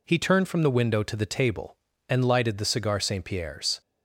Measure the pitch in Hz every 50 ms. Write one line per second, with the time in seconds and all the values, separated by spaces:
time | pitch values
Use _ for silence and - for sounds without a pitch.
0 | _ - 170 156 - - 185 190 190 - - 170 160 143 123 120 120 117 110 107
1 | 107 - - 104 107 - - - 135 120 92 - - - _ _ _ _ _ _
2 | _ - 131 127 127 123 123 123 120 117 104 101 107 - - 123 104 107 104 101
3 | - - 104 95 - - 101 90 82 76 71 76 - - - - _ _ _ _